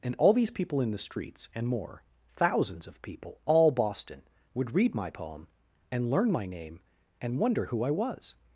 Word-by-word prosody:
And 125 -1 -3
all - - +8
these 235 -1 +2
people 165 - -2
in 115 -4 0
the 105 - -4
streets, - - -2
and 115 +1 -4
more, 120 -9 -5 0.3
thousands - - +1
of - - -18
people - - -13
all 160 +2 +7
Boston! 115 -6 -2 0.3
would 125 -2 -3
read 235 +6 +3
my - - -3
poem, 80 -2 -12 0.4
and 120 -1 -1
learn 205 - +3
my 155 - -1
name, 85 -2 -11 0.4
and 120 +2 -3
wonder 235 -2 +1
who 115 -2 -2
I 135 - 0
was. 220 - -3
125 Hz, 190 wpm, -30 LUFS, 105-170 Hz, 0.4 s, all